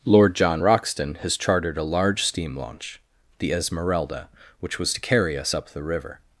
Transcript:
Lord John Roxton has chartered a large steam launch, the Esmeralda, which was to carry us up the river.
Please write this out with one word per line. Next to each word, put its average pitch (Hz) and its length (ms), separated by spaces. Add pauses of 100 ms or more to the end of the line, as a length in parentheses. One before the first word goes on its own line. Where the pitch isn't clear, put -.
Lord 101 320
John 82 280
Roxton 85 540
has - 200
chartered 85 400
a 78 80
large 92 400
steam 78 320
launch, - 460 (380)
the 71 120
Esmeralda, 85 760 (320)
which - 180
was 87 140
to - 80
carry 92 360
us 69 200
up 76 160
the 73 120
river. 78 380 (200)